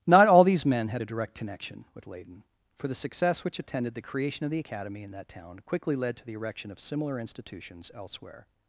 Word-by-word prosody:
Not 185 +4 +11
all 180 -2 +11
these 180 -5 +3
men 120 -5 +2
had 115 +1 -5
a - - -3
direct 115 0 -6
connection 100 -3 -11
with - - -19
Leyden, 90 +3 -16 0.3
for 140 - -6
the 130 - -5
success 175 +5 -1
which 180 - -5
attended 120 -4 -5
the 115 - -10
creation 140 +2 -5
of 145 - -3
the 160 0 -2
academy 105 -8 -9
in 100 - -15
that 100 -1 -15
town 90 +2 -17
quickly 160 +4 -3
led 125 -2 -4
to 110 - -18
the 115 - -11
erection 110 -1 -9
of 100 - -15
similar 145 -2 -5
institutions 100 -6 -12
elsewhere. - - -14
120 Hz, 220 wpm, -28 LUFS, 105-150 Hz, 0.3 s, Not